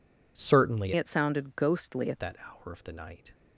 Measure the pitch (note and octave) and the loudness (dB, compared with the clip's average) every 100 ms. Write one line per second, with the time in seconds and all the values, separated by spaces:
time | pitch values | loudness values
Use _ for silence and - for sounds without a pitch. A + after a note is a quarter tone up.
0 | _ _ _ - - C#3 - A2+ F#2+ E3+ | _ _ _ -6 6 6 6 0 0 -2
1 | - D#3+ D3 C#3+ C#3 - D3 F3 - C3 | 0 0 0 0 -4 0 0 0 -2 -4
2 | B2 - F2 - - - E2+ E2+ - E2 | -4 -4 -8 -10 -18 -16 -14 -12 -12 -12
3 | D#2+ E2+ - - _ | -14 -16 -20 -20 _